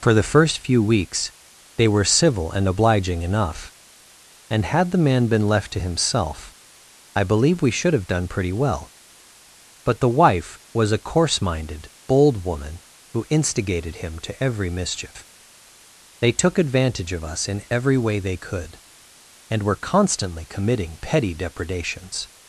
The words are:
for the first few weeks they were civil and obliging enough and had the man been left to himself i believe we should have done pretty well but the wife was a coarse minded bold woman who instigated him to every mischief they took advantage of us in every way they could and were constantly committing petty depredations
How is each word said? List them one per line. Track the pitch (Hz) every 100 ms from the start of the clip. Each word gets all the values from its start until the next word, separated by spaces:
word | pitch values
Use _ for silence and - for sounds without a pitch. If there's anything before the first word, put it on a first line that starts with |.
for | 123
the | 110
first | - 147 160 -
few | - 123
weeks | 104 113 82 - - - - - - -
they | 113
were | 104 98 -
civil | 170 107 82
and | 98 98
obliging | 92 113 107 92 85
enough | 85 104 87 - - - - - - - - - -
and | 113
had | 95 156 180
the | 185
man | 147 127 120
been | 110 104
left | 107 -
to | 101
himself | 90 85 - 123 90 - - - - - - - -
i | 98 98
believe | 107 139 180
we | 135
should | - 175
have | 143 90
done | 90 90
pretty | - 90
well | 98 139 76 76 - - - - - - - - -
but | - 117
the | 127
wife | 123 165 92 - - -
was | 117 107
a | 107
coarse | - 165 165 -
minded | 92 80 78 76 - - -
bold | 131 147 113 87
woman | 78 71 82 - - -
who | 117 -
instigated | 156 147 - 101 85 82 -
him | 87 80
to | - -
every | 135 110 92
mischief | 90 87 - - - - - - - - - - - - -
they | 117
took | 113 175 -
advantage | 151 127 131 104 87
of | 87 78
us | 80 -
in | 101 -
every | 120 135 131
way | 113 104
they | 95 90
could | - 92 78 - - - - - - - -
and | 110
were | 101 95
constantly | - 190 202 - 95 82 85
committing | - 101 120 82 80
petty | - 156 107
depredations | 82 90 - 82 92 80 - 92 - - -